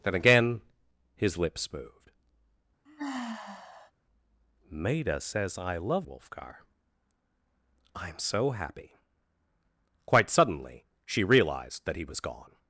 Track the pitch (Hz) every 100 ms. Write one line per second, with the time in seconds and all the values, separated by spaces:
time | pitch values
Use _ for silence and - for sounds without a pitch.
0 | 101 90 120 123 117 117 - _ _ _
1 | _ _ 104 85 82 - - 73 - _
2 | - _ _ _ _ _ _ _ 285 302
3 | 285 254 233 220 202 196 - - - _
4 | _ _ _ _ _ _ _ 78 92 160
5 | 120 71 - 107 98 - 90 87 95 180
6 | 156 64 - - 65 - - _ _ _
7 | _ _ _ _ _ _ _ _ _ -
8 | 87 78 - 101 139 113 76 - - _
9 | _ _ _ _ _ _ _ _ _ _
10 | - 120 107 - 147 73 65 60 _ _
11 | - - 95 131 82 67 62 - - 78
12 | 80 - - 60 - _